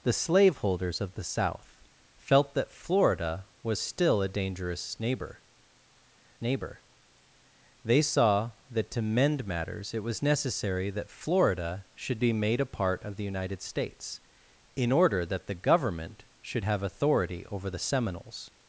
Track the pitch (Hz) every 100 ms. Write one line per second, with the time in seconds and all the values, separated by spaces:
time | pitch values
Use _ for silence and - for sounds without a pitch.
0 | 127 - - 180 196 151 104 90 92 -
1 | 95 - 92 - 92 - - - - _
2 | _ _ - 139 147 143 - - - 190
3 | 151 104 82 85 95 _ 117 107 - -
4 | 175 107 98 101 95 92 90 87 - -
5 | 113 117 80 - _ _ _ _ _ _
6 | _ _ _ _ 117 131 76 - _ _
7 | _ _ _ _ _ _ _ _ 110 131
8 | 156 - 113 101 117 - _ 113 107 120
9 | 110 113 147 147 104 85 82 92 98 113
10 | 107 110 143 147 127 - 104 92 98 98
11 | - - - 185 135 90 85 92 - -
12 | - 113 120 113 107 120 135 - 95 92
13 | 101 101 101 95 92 95 - - 123 -
14 | - - _ _ _ _ _ - 120 139
15 | 175 98 87 95 - 90 131 170 131 82
16 | 82 101 - _ - 120 104 101 95 -
17 | 143 127 90 87 - 98 95 90 - 135
18 | 110 87 117 - - _